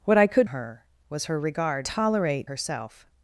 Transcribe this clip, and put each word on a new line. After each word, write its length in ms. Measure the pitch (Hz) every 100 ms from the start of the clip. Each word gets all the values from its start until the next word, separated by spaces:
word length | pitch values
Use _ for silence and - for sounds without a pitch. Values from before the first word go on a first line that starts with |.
What 140 | - 208
I 80 |
could 240 | 208 262
her 400 | 214 131 117 113 _ _ _
was 140 | 147
her 140 | - 156
regard 480 | 156 147 165 139 131
tolerate 600 | - 220 214 170 139
herself. 680 | - 139 - 131 110 - _ _